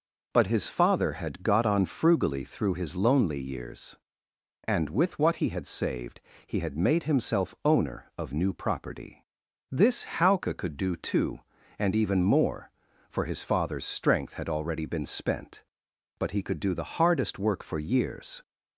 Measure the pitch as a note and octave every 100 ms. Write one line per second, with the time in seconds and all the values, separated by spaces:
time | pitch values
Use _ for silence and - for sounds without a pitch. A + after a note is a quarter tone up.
0 | _ _ _ A#2+ G2 A2 - - F3+ F3+
1 | E2+ D2+ E2 - - G#2 A2+ G2+ F#2 -
2 | E3 E3 F#2 C#2 C2 - G#2 F2 E2 F2
3 | A2 C#3 F#2 C#2+ C2+ C2 A#1+ A1+ - -
4 | _ _ _ _ _ _ - G2 D2+ F2+
5 | F3 - D#3 - C3+ E2+ - - E2 B1+
6 | A#1+ - _ - _ G2+ D#2+ C#2+ G2+ E3
7 | D#3 C#3 - G#2+ F#2 - D3 D3+ D2 A1+
8 | - - D#2 D2 F#2+ F2+ A#2 E2 C2 A#1+
9 | G#1+ - _ _ _ _ _ C3 A#3 -
10 | - - F3 G3 - - E2+ C#2+ F#2+ E2+
11 | - D#3+ D#2+ A#1 _ _ _ - G2+ G#2+
12 | G2 F#2+ F#2 C#3+ G2+ G1+ - _ _ _
13 | _ - D#2+ E2 - G2 E2 D2 - -
14 | D#3 F#2 C#2 - D#2 D#2 D#2 D#2+ D2 D#2
15 | D2 - - C#2 - - _ _ _ _
16 | _ _ F2+ G2+ - E2+ G2 E2 D2+ -
17 | E3+ D#3 A2+ - G#2 G2 - D#2+ D#2+ B2+
18 | D#2 A1 - - _ _ _